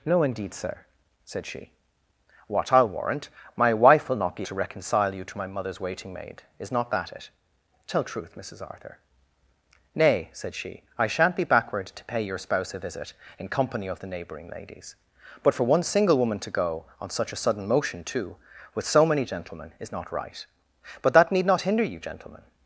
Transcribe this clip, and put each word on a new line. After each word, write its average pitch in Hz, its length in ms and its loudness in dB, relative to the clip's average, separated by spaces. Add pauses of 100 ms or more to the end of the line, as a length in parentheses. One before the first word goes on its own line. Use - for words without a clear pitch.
No, 170 180 4
indeed, 110 300 -2
sir, - 240 -6 (480)
said - 200 -8
she. - 240 -12 (800)
What, 101 260 2
I'll 127 140 8
warrant, 101 420 -6 (260)
my 117 180 4
wife 123 360 8
will 131 60 2
not 95 200 -2
be 101 100 -6
to 98 100 -8
reconcile 98 600 0
you 92 100 -8
to - 140 -12
my 98 80 -4
mother's 95 340 -8
waiting 92 340 -8
maid; - 300 -14 (160)
is 98 100 -10
not 120 220 -2
that 95 180 -2
it? - 200 -16 (580)
Tell 160 160 0
truth, - 320 -10
Missus - 260 -14
Arthur. - 380 -16 (960)
Nay, 135 360 4
said - 220 -8
she, - 300 -12 (160)
I 110 80 2
shan't 175 280 2
be 180 80 0
backward 107 440 2
to - 160 -18
pay 113 180 -4
your 95 160 -4
spouse - 360 -2
a 95 40 -8
visit, 87 340 -8 (280)
in 95 80 -10
company 123 400 -2
of 90 100 -6
the - 80 -12
neighbouring 85 480 -10
ladies; - 400 -16 (480)
but 143 120 6
for 131 100 0
one 147 180 4
single 190 340 4
woman 113 220 0
to 98 140 -10
go, 82 340 -2 (140)
on 90 100 -8
such - 220 -4
a 107 100 -8
sudden 104 240 0
motion 107 380 0
too, 92 320 -6 (400)
with 107 100 -4
so 156 180 6
many 147 200 0
gentlemen, 82 460 -10 (100)
is - 100 -12
not 87 220 -8
right. - 340 -8 (560)
But 127 120 2
that 170 180 8
need 185 140 2
not 185 160 4
hinder 214 200 0
you, 110 160 -4
gentlemen. - 440 -12 (240)